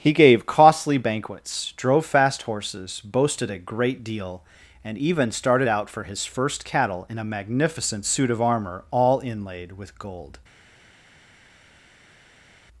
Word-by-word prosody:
He 150 - +4
gave 125 -9 +8
costly 155 -2 +6
banquets, 110 -4 -5
drove 145 +6 +2
fast 135 -2 +3
horses, 105 -4 -8
boasted 125 +1 -1
a 100 - -9
great 125 +7 -4
deal, 95 -5 -9 0.4
and 110 0 -10
even 145 -6 0
started 125 +3 +1
out 105 -2 -1
for 105 -2 -10
his 100 +1 -6
first 130 +3 -4
cattle 95 -5 -2
in 115 0 -10
a 110 - -8
magnificent 110 +2 -3
suit 130 0 +1
of 115 -1 -3
armor 105 -6 -2
all 125 +2 +3
inlaid 95 -7 -11
with 100 -2 -17
gold. 95 -4 -15
115 Hz, 135 wpm, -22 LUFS, 100-135 Hz, 0.4 s, gave